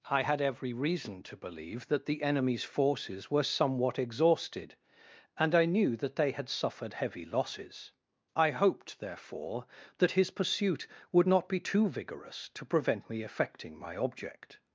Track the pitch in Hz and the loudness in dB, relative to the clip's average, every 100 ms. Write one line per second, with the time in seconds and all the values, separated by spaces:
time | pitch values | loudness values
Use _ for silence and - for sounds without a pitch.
0 | - 139 135 147 139 123 127 120 147 175 | 0 0 2 2 0 0 -6 -2 0 0
1 | - 95 - 104 92 80 82 113 - 143 | -4 -10 -12 -10 -10 -8 -8 -8 -2 -2
2 | - 147 143 143 127 117 - - 139 139 | 0 -2 2 2 2 0 -2 0 2 0
3 | - 95 - 147 143 - 139 131 123 131 | -6 -10 0 0 0 2 2 2 0 0
4 | 123 117 165 165 - - - - _ _ | -4 2 4 4 -2 -10 -12 -18 _ _
5 | - - _ - 156 165 165 196 175 117 | -20 -20 _ -2 4 4 4 4 2 2
6 | 139 - 147 - 127 - 117 - 113 - | -2 0 0 -2 -6 -2 -4 -4 -10 -4
7 | 120 90 82 113 - - - - - _ | -4 -4 -2 -2 -2 -8 -12 -14 -18 _
8 | _ _ _ - 160 123 202 - - - | _ _ _ 2 2 4 2 2 -14 -10
9 | 101 - - 82 78 113 - - - _ | -10 -10 -12 -10 -6 -6 -8 -20 -20 _
10 | 175 185 185 - 185 - 202 160 - - | 2 2 0 0 -2 0 0 0 -6 -18
11 | - 175 175 185 - 185 - 202 214 117 | 2 4 6 4 2 -4 2 2 2 0
12 | 90 73 - - - - 131 165 139 110 | -6 -10 -10 -14 -12 -12 0 2 4 0
13 | - 113 110 - 139 - - 78 85 87 | -2 -6 -6 -2 -2 -2 -14 -10 -8 -2
14 | 127 - 87 - - - _ | -2 -2 -10 -10 -20 -20 _